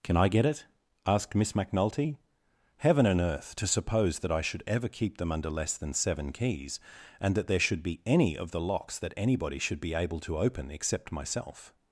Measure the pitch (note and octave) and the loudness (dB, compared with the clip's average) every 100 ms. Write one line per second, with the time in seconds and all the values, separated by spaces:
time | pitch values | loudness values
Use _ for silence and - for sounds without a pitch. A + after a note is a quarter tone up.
0 | - F2 F#2+ G#2+ C3+ D#3 - _ _ _ | 4 4 6 6 4 0 -10 _ _ _
1 | - G3+ - G3+ G#3 G#3 F#3+ - G2+ - | 2 2 2 0 2 0 0 2 2 0
2 | D3+ C#3+ _ _ _ _ _ _ D3 D3 | -4 -4 _ _ _ _ _ _ 4 6
3 | A2+ F2+ F2 D2 - - G2+ - - A2 | 6 6 2 -2 -8 -6 -2 -2 0 2
4 | G2 D#2+ F2 D#2+ D#2+ E2+ - A2+ A#2+ - | 2 0 -2 -2 -2 -8 -4 -2 -4 -4
5 | G#2+ - F2 D#2+ D#2 D#2 D2+ - D2+ C#2+ | -4 -2 -2 -2 -2 -4 -4 -6 -4 -2
6 | - D2+ C#2+ - B2 D2+ C#2 - - - | -2 -2 -6 -4 -4 -4 -8 -12 -14 -20
7 | - - G2 G2 G2 F#2 - F2 F2 E2 | -20 -4 0 0 2 2 2 0 -4 -6
8 | - D#3+ A2+ D2 E2 E2 E2+ G2 - - | 2 4 4 0 -6 -4 -2 -2 -4 -8
9 | E2+ - A2 C3 D#2 C#2 - D#2+ E2 D#2+ | -8 -2 0 0 -2 -4 -4 -4 -2 -2
10 | F2 E2 - D#2+ A#2 - C2+ D2+ - G#2 | -2 -4 -4 0 0 -2 -10 -6 -4 -4
11 | - D2+ C2+ - - - - _ _ | -4 -8 -6 -6 -8 -16 -20 _ _